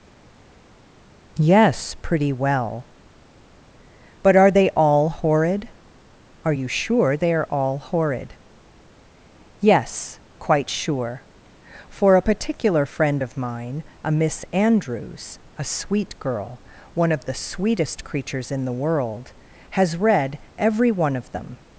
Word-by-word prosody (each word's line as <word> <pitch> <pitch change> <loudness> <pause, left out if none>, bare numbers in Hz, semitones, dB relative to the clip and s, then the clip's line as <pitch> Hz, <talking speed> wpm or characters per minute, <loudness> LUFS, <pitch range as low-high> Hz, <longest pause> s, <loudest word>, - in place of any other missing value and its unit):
"'Yes, 195 +7 +5
pretty 145 -4 -1
well; 125 -4 -2 1.4
but 195 -1 +7
are 190 +1 +9
they 195 0 +5
all 150 0 +4
horrid, 165 +7 0 0.7
are 160 - +1
you 135 -3 -3
sure 150 - +1
they 170 +1 +1
are 155 -1 -1
all 135 -1 -1
horrid?' 150 -4 -3 1.2
"'Yes, - - +2 0.2
quite 145 -4 +1
sure; 125 -5 -4 0.6
for 195 -2 +5
a 185 - +5
particular 210 - 0
friend 145 -2 -1
of 130 -1 -6
mine, 125 +3 -7 0.2
a - - -2
Miss 155 0 0
Andrews, 190 - -1 0.2
a - - -6
sweet 205 -1 -3
girl, 125 -2 -7 0.3
one 170 -1 +2
of 140 -5 -3
the 130 - -5
sweetest 190 - -3
creatures 135 -3 -7
in 135 -2 -4
the 130 - -4
world, 125 -4 -3 0.4
has 185 -3 +1
read 170 -8 +1 0.2
every 225 +2 +2
one 160 - 0
of 125 - -9
them. - - -11
155 Hz, 120 wpm, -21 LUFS, 135-190 Hz, 1.4 s, are